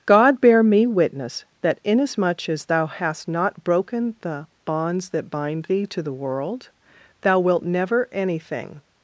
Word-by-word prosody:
God 240 +6 +7
bear 230 -2 +8
me 215 +1 +6
witness 140 - -1 0.2
that, 165 - 0
inasmuch 210 -7 0
as 155 -2 -4
thou 160 -1 +1
hast 160 -2 -5
not 175 +2 -2
broken 225 +7 -1
the 155 -3 -8 0.2
Bonds 170 +3 -3
that 160 - -5
bind 150 +2 -5
thee 195 +2 -1
to 195 -3 -6
the 145 -4 -7
World, 135 - -6 0.5
thou 190 -1 +4
wilt 180 -2 +2
never 185 +8 0
anything. 170 -4 -5
180 Hz, 155 wpm, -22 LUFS, 160-205 Hz, 0.5 s, bear